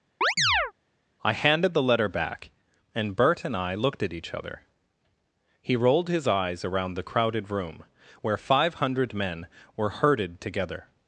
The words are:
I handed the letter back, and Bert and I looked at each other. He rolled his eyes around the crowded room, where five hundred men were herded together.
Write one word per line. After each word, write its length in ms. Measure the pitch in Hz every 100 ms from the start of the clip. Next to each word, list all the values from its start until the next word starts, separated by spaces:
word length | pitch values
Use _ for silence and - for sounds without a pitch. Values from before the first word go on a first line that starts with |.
| _ _ - - - 880 539 _ _ _ _ _
I 120 | 107
handed 400 | 110 147 156 185
the 80 | 165
letter 260 | 131 117 104
back, 420 | 87 80 - - _ _ _ _
and 220 | 117 107 95
Bert 280 | 135 170
and 100 | 160
I 200 | 95 90
looked 280 | 98 131 -
at 120 | 85
each 180 | 85 -
other. 300 | - - - _ _ _ _ _ _ _ _ _ _
He 160 | - 123
rolled 320 | 123 147 175
his 180 | 170 135
eyes 380 | 98 90 90
around 300 | 92 95 92
the 80 | 90
crowded 480 | - 120 113 113 101
room, 340 | 101 85 78 - _ - -
where 160 | 110 104
five 380 | - 135 165
hundred 380 | - 131 131 123
men 360 | 104 98 82 85 - - -
were 120 | 107
herded 520 | - 147 131 92 87
together. 480 | 104 95 87 85 - _